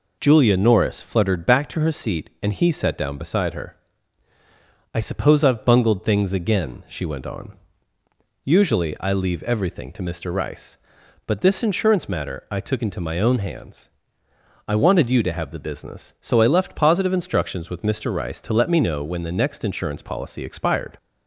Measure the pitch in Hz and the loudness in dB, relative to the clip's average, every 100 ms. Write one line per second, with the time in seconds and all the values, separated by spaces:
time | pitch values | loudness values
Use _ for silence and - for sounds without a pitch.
0 | _ _ 143 156 120 92 110 110 71 - | _ _ 4 6 6 4 6 4 2 -4
1 | - 117 95 92 85 127 143 160 160 151 | -2 0 2 0 2 2 0 -2 -2 -2
2 | 117 82 - _ 107 98 175 - 90 - | -2 -4 -6 _ -4 0 0 2 -2 0
3 | 71 71 - 104 87 76 - _ _ _ | -4 -4 -4 -2 -2 -4 -10 _ _ _
4 | _ _ _ _ _ _ _ _ _ 117 | _ _ _ _ _ _ _ _ _ -6
5 | - - 147 151 143 117 - 120 113 101 | -4 0 4 6 4 2 4 4 4 0
6 | - 104 98 95 87 104 73 60 - - | 2 2 2 -2 0 0 -2 -8 -16 -6
7 | 82 69 64 50 69 - _ _ _ _ | -6 -4 -8 -10 -12 -18 _ _ _ _
8 | _ _ _ _ - 180 208 98 82 - | _ _ _ _ 2 4 4 2 0 -2
9 | 98 98 92 85 - 113 92 - 65 - | -2 0 0 -2 -2 -2 -2 -4 -12 -6
10 | 90 85 90 92 62 - - - _ _ | -6 -6 -4 -4 -4 -8 -14 -18 _ _
11 | _ _ - 107 190 202 220 - 220 208 | _ _ -4 2 2 2 -2 0 2 2
12 | - 85 69 65 _ 98 - 123 107 95 | 0 -4 -4 -10 _ -6 -2 -2 -2 -4
13 | 82 85 113 127 101 58 57 - - _ | -4 0 2 0 -2 -8 -14 -20 -20 _
14 | _ _ _ _ _ _ - 107 147 190 | _ _ _ _ _ _ -2 2 4 4
15 | 120 127 92 85 73 78 76 71 57 - | 4 2 2 -2 -6 -6 -6 -8 -10 -12
16 | - _ - 117 113 170 - - 151 170 | -14 _ 0 4 4 2 0 0 2 2
17 | 185 185 - 101 85 90 82 87 104 104 | 0 -2 0 -2 -2 -6 -6 -4 -2 -2
18 | 127 90 60 67 - 110 120 170 98 73 | -4 -4 -4 -8 0 0 2 2 2 0
19 | 73 87 85 90 135 - 104 - 82 71 | -4 -4 -2 -2 -2 -2 -6 -4 -6 -6
20 | - 58 67 - 67 - 170 120 - - | -6 -6 -6 -8 -8 -4 -2 -2 -6 -16
21 | _ _ | _ _